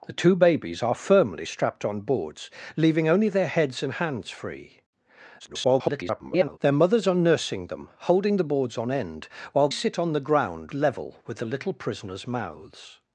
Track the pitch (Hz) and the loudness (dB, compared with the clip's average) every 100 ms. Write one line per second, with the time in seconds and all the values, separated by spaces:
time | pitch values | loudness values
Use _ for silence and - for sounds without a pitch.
0 | - - 175 185 175 151 85 85 120 120 | -12 2 4 6 6 4 -4 -4 -2 -2
1 | - 190 131 76 - - 123 - 113 104 | 4 4 4 -4 -10 -4 -4 -2 -6 -4
2 | 104 123 78 - - - - - 160 160 | -2 -2 -2 -10 -18 -18 -12 0 2 4
3 | 160 180 214 190 160 170 143 127 143 120 | 4 4 2 0 0 0 0 -2 -6 -4
4 | 170 123 - - 107 71 73 _ _ _ | -4 -4 -10 -12 -10 -12 -16 _ _ _
5 | _ _ - - - - 127 131 - 139 | _ _ -20 -20 -14 -2 2 2 2 -2
6 | 90 107 - - - - 143 143 180 226 | -4 -6 -2 0 0 0 2 4 4 4
7 | 196 180 170 151 - 104 87 73 71 _ | 2 4 4 4 0 -6 -8 -12 -14 _
8 | - 180 202 202 151 143 123 123 117 135 | 2 2 4 0 0 0 0 -2 -4 -4
9 | 90 78 - - - 147 143 - 220 - | -4 -10 -14 -16 -2 2 2 2 -4 -2
10 | 170 147 135 147 110 82 78 139 147 92 | -2 -2 2 2 2 -6 -8 -2 -2 -2
11 | 71 - - 113 117 135 196 - - 113 | -10 -12 -14 -8 -6 -4 -6 -6 -6 -6
12 | 104 95 - 120 95 78 80 - - - | -10 -10 -6 -6 -6 -10 -20 -20 -20 -20
13 | _ | _